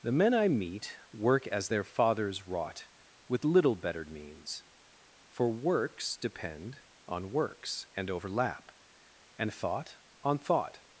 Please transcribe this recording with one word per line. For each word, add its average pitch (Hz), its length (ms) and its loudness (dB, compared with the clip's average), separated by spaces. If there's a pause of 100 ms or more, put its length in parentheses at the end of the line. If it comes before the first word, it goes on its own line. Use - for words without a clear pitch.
The 117 80 0
men 185 220 6
I 220 140 4
meet 104 520 -2 (140)
work 123 340 4
as 101 200 -2
their 107 160 0
fathers 104 640 0
wrought 90 420 -4 (380)
With 127 180 0
little 156 300 6
bettered 82 360 -4
means: 76 520 -12 (680)
for 120 220 0
works 127 680 -2
depend 92 640 -6 (280)
On 90 240 -4
works - 640 -4
and 95 140 -4
overlap, 95 640 -4 (640)
and 110 160 -2
thought 101 440 -4 (260)
on 143 160 2
thought. 143 420 0 (180)